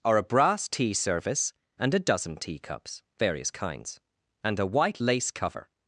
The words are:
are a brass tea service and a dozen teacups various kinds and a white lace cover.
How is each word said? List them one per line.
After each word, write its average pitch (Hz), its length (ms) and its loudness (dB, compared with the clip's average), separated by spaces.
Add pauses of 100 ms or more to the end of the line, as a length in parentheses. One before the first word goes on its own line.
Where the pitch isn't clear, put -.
are 110 140 6
a 104 60 4
brass 160 440 2
tea 113 260 0
service 95 600 0 (240)
and 131 160 2
a 196 60 2
dozen 92 360 0
teacups - 680 -10 (160)
various 82 320 0
kinds 73 480 -8 (440)
and 104 160 0
a 101 60 2
white 147 360 0
lace 123 320 0
cover. - 380 -6 (180)